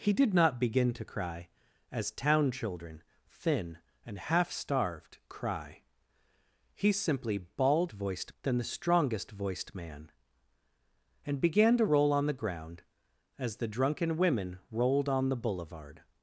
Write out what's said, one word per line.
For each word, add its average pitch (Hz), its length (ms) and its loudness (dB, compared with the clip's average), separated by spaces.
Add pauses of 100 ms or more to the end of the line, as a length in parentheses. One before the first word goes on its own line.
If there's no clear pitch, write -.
He 208 120 2
did 220 200 4
not 160 260 4
begin 123 340 2
to - 120 -8
cry, 87 440 -6 (420)
as 120 180 -4
town 151 400 2
children, 85 540 -6 (260)
thin 92 480 -4 (260)
and 107 140 -10
half 170 340 -2
starved, 95 680 -4 (100)
cry; 82 540 -6 (920)
he 208 180 2
simply 127 460 -2
bawled 139 540 0
voiced 98 520 -6
than 123 160 2
the 120 60 0
strongest 147 680 0
voiced 98 460 -6
man; 80 360 -10 (1160)
and 143 120 -2
began 214 380 4
to 226 80 4
roll 147 300 6
on 143 120 2
the 147 60 0
ground, 85 520 -6 (540)
as 120 200 -6
the 117 100 -2
drunken 147 480 0
women 110 440 0 (120)
rolled 135 380 2
on 135 180 2
the 131 80 0
boulevard. 85 680 -6 (180)